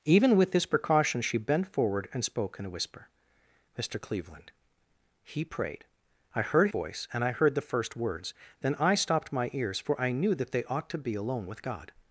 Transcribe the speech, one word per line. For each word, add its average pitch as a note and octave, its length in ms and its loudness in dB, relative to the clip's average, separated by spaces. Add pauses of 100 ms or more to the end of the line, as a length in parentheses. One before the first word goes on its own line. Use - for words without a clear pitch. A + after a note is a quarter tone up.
Even G#3 300 8
with F#3 160 4
this F3 140 2
precaution D3+ 560 2
she - 160 -2
bent D3 300 0
forward G2+ 440 0
and B2 140 -4
spoke - 320 -6
in G2 80 -8
a F#2+ 60 -8
whisper: - 380 -10 (680)
"Mister - 220 -6
Cleveland, E2 520 -8 (720)
he D#3 220 -6
prayed. - 400 -8 (480)
I A2+ 80 0
heard F#3 300 4
voice, F2 440 -4
and A#2+ 120 -2
I B2 80 0
heard C#3 240 4
the C#3 100 -2
first - 300 -4
words; G#2 360 -4 (280)
then B2 160 0
I E3+ 180 4
stopped E3 380 0
my B2+ 220 -2
ears A#2 260 -2
for - 200 -2
I B2+ 120 0
knew E3+ 240 0
that A#2+ 160 -4
they B2 140 0
ought C#3+ 240 -4
to D#3+ 100 -6
be B2 160 -4
alone G#2 320 -4
with A2 160 -12
God. G#2 280 -8 (180)